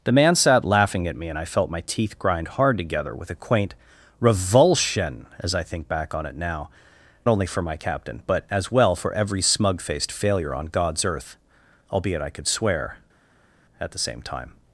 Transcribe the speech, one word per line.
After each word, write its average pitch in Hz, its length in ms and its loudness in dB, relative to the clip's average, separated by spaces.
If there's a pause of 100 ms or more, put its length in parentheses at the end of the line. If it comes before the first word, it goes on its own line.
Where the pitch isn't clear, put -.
The 127 80 2
man 147 220 6
sat 135 320 6
laughing 98 420 2
at 80 80 -4
me; 80 140 -8
and 78 80 -6
I 82 80 -6
felt 85 240 0
My 85 120 -6
teeth - 360 -4
grind 85 320 -2
hard 135 260 0
together 78 380 -4
with 85 160 -12
a 87 60 -8
quaint 104 400 -2 (440)
Revulsion, 101 1080 4 (120)
as 90 140 -4
I 90 80 -2
think 82 260 -8
back 78 280 -4
on 78 100 -4
it 67 100 -10
now, 80 340 -6 (580)
Only 101 180 4
for 90 160 -4
my 82 140 -4
Captain, 71 500 -8
but 92 240 0
as 101 220 -2
well 110 240 4
For - 160 -4
every 101 300 -2
smug 95 380 0
faced - 320 -6
failure 90 420 -2
on 73 120 -6
God's 82 380 -2
earth, 80 320 -6 (560)
Albeit 87 300 -2
I 71 80 -6
could - 180 -8
swear, 85 500 -2 (840)
at 82 120 -8
the - 60 -12
same 60 240 -8
time. 64 320 -12 (200)